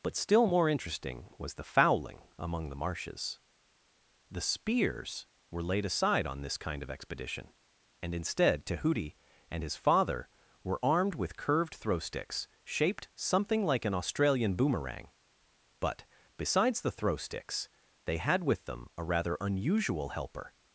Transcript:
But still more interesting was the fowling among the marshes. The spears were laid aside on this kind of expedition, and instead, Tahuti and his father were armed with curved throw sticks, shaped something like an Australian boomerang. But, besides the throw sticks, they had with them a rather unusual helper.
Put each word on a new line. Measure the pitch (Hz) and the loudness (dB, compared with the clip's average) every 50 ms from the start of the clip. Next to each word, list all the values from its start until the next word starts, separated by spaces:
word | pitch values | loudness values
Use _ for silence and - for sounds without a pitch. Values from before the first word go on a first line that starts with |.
| - | -2
But | 80 - | -2 -2
still | - - - 202 226 240 | -2 2 6 6 6 8
more | 196 175 180 165 156 | 6 6 4 4 4
interesting | 151 - - 82 76 - - 67 62 60 - - - | 2 2 0 -4 -8 -4 -6 -6 -6 -6 -12 -16 -10
was | - 73 71 - | -8 -8 -8 -8
the | - | -10
fowling | - - - 131 147 170 131 85 69 55 - - - - _ | -12 2 6 6 6 8 6 2 0 -6 -12 -14 -20 -20 _
among | - 90 85 85 82 80 71 | -6 -2 -2 -2 -2 -2 -4
the | 69 69 | -4 -2
marshes. | 73 87 90 - - - - - - - - _ _ _ _ _ _ _ _ _ _ _ _ _ _ _ _ _ _ _ | -2 -2 -2 -4 -8 -10 -8 -8 -8 -8 -8 _ _ _ _ _ _ _ _ _ _ _ _ _ _ _ _ _ _ _
The | 92 90 | -8 -4
spears | - - - - _ 214 233 254 196 87 62 57 - - - - - _ _ _ _ _ | -2 -2 -4 -2 _ 0 2 4 2 2 0 -2 -8 -8 -10 -12 -14 _ _ _ _ _
were | - 85 | -4 -2
laid | 85 87 92 104 98 | 0 2 2 2 2
aside | 95 - - - 202 208 127 85 | 0 0 2 2 2 2 2 0
on | 71 69 69 | -2 -4 -6
this | 69 69 - | -6 -6 -6
kind | - - - 76 71 | -6 -6 -6 -4 -4
of | 69 64 | -6 -8
expedition, | 67 - - _ - 69 65 - - - - - _ _ _ _ _ _ _ _ _ _ | -8 -10 -8 _ -8 -8 -6 -8 -8 -10 -10 -14 _ _ _ _ _ _ _ _ _ _
and | - 85 85 | -6 -4 -4
instead, | 85 82 - - - 175 147 87 76 - | -4 -4 -4 0 4 4 4 4 2 -2
Tahuti | - 90 78 - 156 160 117 80 73 _ _ _ _ _ _ _ _ | -6 -4 0 0 0 0 0 -2 -6 _ _ _ _ _ _ _ _
and | - 82 | -6 -4
his | 78 78 - | -4 -4 -6
father | - - 147 165 185 180 101 71 60 62 _ _ _ _ _ _ _ _ | 0 2 4 4 4 2 0 -2 -4 -6 _ _ _ _ _ _ _ _
were | 92 92 - | -4 -2 0
armed | - 131 156 175 190 202 175 | 2 2 2 2 2 0 -2
with | 135 95 - - | -2 -4 -4 -4
curved | - - - 147 160 170 165 - | -6 -2 0 2 2 0 -2 -6
throw | - - 110 92 82 | -6 0 0 0 0
sticks, | - - - 71 50 _ - - - _ _ _ _ | 0 -4 -6 -8 -8 _ -8 -10 -10 _ _ _ _
shaped | - - - 147 180 208 - - _ _ | -8 -2 0 0 0 0 -4 -12 _ _
something | - - - - 196 202 - 220 220 208 | -8 -2 0 2 2 2 2 0 0 2
like | 170 135 120 - | 2 2 2 2
an | 104 98 | 2 0
Australian | 92 92 - - - 147 147 139 127 117 101 92 | 0 -2 -2 2 2 4 4 4 4 2 2 2
boomerang. | 92 131 147 120 82 67 64 57 - - - _ _ _ _ _ _ _ _ _ _ _ _ _ _ | 2 2 2 2 0 -2 -4 -6 -8 -12 -16 _ _ _ _ _ _ _ _ _ _ _ _ _ _
But, | - 76 - - - _ _ _ _ _ _ | -2 -2 -2 -2 -14 _ _ _ _ _ _
besides | - 82 - - 185 214 254 233 - | -4 -4 0 2 4 4 2 0 0
the | - 131 | -2 -2
throw | - - 107 101 78 | -2 2 0 0 2
sticks, | 71 - - - 52 - - - - - - _ _ _ _ _ _ _ | 0 -4 -8 -8 -10 -8 -6 -8 -8 -8 -10 _ _ _ _ _ _ _
they | - 82 | -2 -2
had | 80 85 135 165 190 175 | 0 2 0 0 2 2
with | 147 107 - _ | 2 0 0 _
them | - 62 60 60 - _ | -8 -8 -8 -10 -12 _
a | - 85 | -8 -2
rather | 82 87 85 82 87 85 - | 0 2 2 2 0 -2 0
unusual | 98 101 98 95 101 139 202 220 196 - 92 78 71 69 | 0 0 0 0 2 2 0 0 0 0 -2 -2 -2 -4
helper. | - - 69 - - - - - _ _ _ _ | -4 -6 -6 -6 -8 -12 -12 -12 _ _ _ _